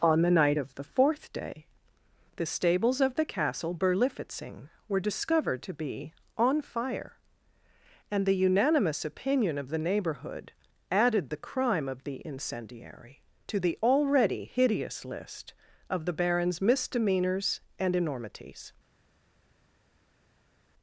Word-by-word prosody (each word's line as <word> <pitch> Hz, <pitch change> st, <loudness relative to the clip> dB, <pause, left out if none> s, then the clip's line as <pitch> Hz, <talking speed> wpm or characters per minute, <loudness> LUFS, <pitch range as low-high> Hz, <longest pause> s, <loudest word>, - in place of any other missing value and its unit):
On 165 Hz, 0 st, +6 dB
the 175 Hz, -, +4 dB
night 150 Hz, -4 st, +5 dB
of 135 Hz, -3 st, -4 dB
the 140 Hz, -, -8 dB
fourth 280 Hz, -, +2 dB
day, -, -, -8 dB, 0.7 s
the 170 Hz, -, -1 dB
stables 185 Hz, -, +2 dB
of 265 Hz, -1 st, +3 dB
the 315 Hz, -, +2 dB
castle 165 Hz, -, -2 dB
Berlifitzing 190 Hz, +8 st, -1 dB, 0.2 s
were 195 Hz, -2 st, +1 dB
discovered 210 Hz, -, 0 dB
to 185 Hz, -, -7 dB
be 150 Hz, -1 st, -7 dB, 0.2 s
on 265 Hz, +6 st, +3 dB
fire; 250 Hz, -2 st, -5 dB, 0.9 s
and 200 Hz, -1 st, 0 dB
the 195 Hz, 0 st, +3 dB
unanimous 190 Hz, -, +3 dB
opinion 200 Hz, -, 0 dB
of 140 Hz, -1 st, -6 dB
the 160 Hz, -, -1 dB
neighborhood 165 Hz, -3 st, -3 dB, 0.4 s
added 215 Hz, +1 st, +3 dB
the 150 Hz, -1 st, -7 dB
crime 235 Hz, -, 0 dB
of 130 Hz, 0 st, -7 dB
the 140 Hz, -2 st, -7 dB
incendiary 120 Hz, -2 st, -9 dB, 0.2 s
to 205 Hz, -, -1 dB
the 175 Hz, -3 st, 0 dB
already 270 Hz, -2 st, +4 dB
hideous 255 Hz, -3 st, 0 dB
list -, -, -10 dB, 0.4 s
of 180 Hz, -4 st, -2 dB
the 175 Hz, -, -2 dB
Baron's 175 Hz, 0 st, +1 dB
misdemeanors 200 Hz, -5 st, +1 dB, 0.2 s
and 185 Hz, -1 st, +1 dB
enormities. 140 Hz, -11 st, -5 dB
185 Hz, 125 wpm, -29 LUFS, 155-235 Hz, 0.9 s, On